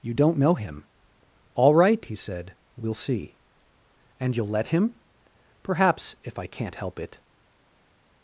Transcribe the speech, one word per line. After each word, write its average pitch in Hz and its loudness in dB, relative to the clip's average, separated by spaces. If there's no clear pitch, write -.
You 117 -6
don't 147 4
know 151 4
him." 85 -10
"All 139 6
right," 208 4
he 107 -10
said, 92 -8
"we'll 110 -4
see." 110 -6
"And 127 -2
you'll 110 -2
let 107 -2
him?" 202 0
"Perhaps, 185 0
if - -12
I 95 -8
can't - -8
help 92 -8
it." - -12